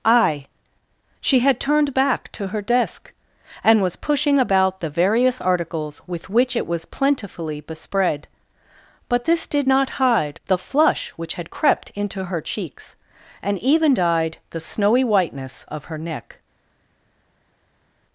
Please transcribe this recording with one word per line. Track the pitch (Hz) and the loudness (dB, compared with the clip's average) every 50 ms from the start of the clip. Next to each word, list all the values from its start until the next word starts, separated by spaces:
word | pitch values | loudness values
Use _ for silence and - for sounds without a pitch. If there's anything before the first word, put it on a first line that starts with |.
| _ | _
I" | 226 233 240 208 170 151 147 135 _ _ _ _ _ _ _ _ _ _ _ _ _ _ _ | 4 4 4 4 2 0 -4 -10 _ _ _ _ _ _ _ _ _ _ _ _ _ _ _
She | - - 277 254 | -2 0 2 4
had | 233 277 262 269 | 4 2 0 0
turned | - 262 302 302 302 277 254 | 0 0 2 2 2 2 2
back | 262 269 285 214 - _ - | 0 0 2 0 -2 _ -14
to | - - 202 | -10 -8 -6
her | 185 196 214 196 | -4 -4 -6 0
desk | - 240 254 233 - - - _ - _ _ _ _ _ _ _ - - - - | 0 2 2 2 -2 -6 -16 _ -20 _ _ _ _ _ _ _ -20 -20 -2 2
and | 214 226 214 196 | 2 4 4 2
was | 180 - | 0 -2
pushing | - - - 294 277 - 294 285 277 | -4 -2 -2 0 0 2 2 2 2
about | 254 202 196 190 190 190 185 _ | 2 2 2 2 2 2 0 _
the | - 151 | -6 -4
various | 151 170 180 196 220 240 254 254 247 - | 0 0 2 2 2 2 2 2 0 0
articles | - 185 180 170 170 _ - 156 151 151 147 - - | 0 0 0 0 0 _ -4 -4 -4 -4 -8 -12 -8
with | - 175 170 - | -8 -8 -8 -6
which | - 190 233 262 - - | 0 2 2 2 2 0
it | 233 - | -4 -2
was | - 170 165 - | -2 -2 -4 -4
plentifully | _ - - 269 285 285 - - 185 - - 165 156 151 147 | _ -4 0 0 0 0 0 -4 -10 -8 -6 -6 -6 -6 -8
bespread; | - - 156 - - - - 196 190 175 151 143 - _ _ _ _ _ _ _ _ _ _ - _ _ _ _ _ _ | -8 -10 -12 -12 -10 -4 -2 0 2 2 0 -2 -6 _ _ _ _ _ _ _ _ _ _ -20 _ _ _ _ _ _
but | 240 247 240 | -2 0 2
this | - 339 330 - | 2 0 0 0
did | - - 285 277 | -2 -2 0 2
not | 262 269 269 269 - - | 2 2 2 0 -2 -2
hide | - 269 254 240 185 151 147 147 - _ | 0 2 2 2 2 0 -2 -8 -12 _
the | - 185 | -2 -2
flush | 180 - - - 285 320 277 143 - - - - | -2 -2 -2 2 4 4 4 2 0 -8 -12 -8
which | - 165 160 - | -10 -8 -8 -6
had | - 165 - | -8 -8 -10
crept | - - - 294 214 - - - - | -6 0 2 2 2 2 -4 -12 -6
into | 202 202 202 - 196 185 | -4 -4 -4 -4 -6 -6
her | 175 190 160 | -4 -4 -4
cheeks | 151 - - 220 190 - _ - - - - _ _ _ _ _ - - - - | -4 -6 -6 -6 -6 -6 _ -16 -20 -20 -20 _ _ _ _ _ -20 -20 -20 -8
and | - 202 202 | -4 -4 -4
even | 185 - 262 294 320 320 302 269 | 0 2 2 2 4 4 2 4
dyed | 196 180 170 165 165 165 160 160 - _ _ | 4 2 2 2 2 0 -2 -4 -10 _ _
the | - 165 | -8 -8
snowy | - - - - 202 208 233 254 | -8 -6 -4 0 2 4 4 4
whiteness | 262 240 208 196 180 - - 135 131 131 - - - - | 2 4 2 2 2 0 -4 -8 -10 -10 -12 -16 -12 -10
of | - 147 - | -10 -10 -8
her | - 165 | -8 -8
neck. | 156 160 170 156 120 - _ - _ _ _ _ _ _ _ _ _ _ _ _ _ _ _ _ _ _ _ _ _ _ _ _ _ _ _ _ _ _ _ _ _ _ _ | -6 -6 -6 -6 -8 -8 _ -20 _ _ _ _ _ _ _ _ _ _ _ _ _ _ _ _ _ _ _ _ _ _ _ _ _ _ _ _ _ _ _ _ _ _ _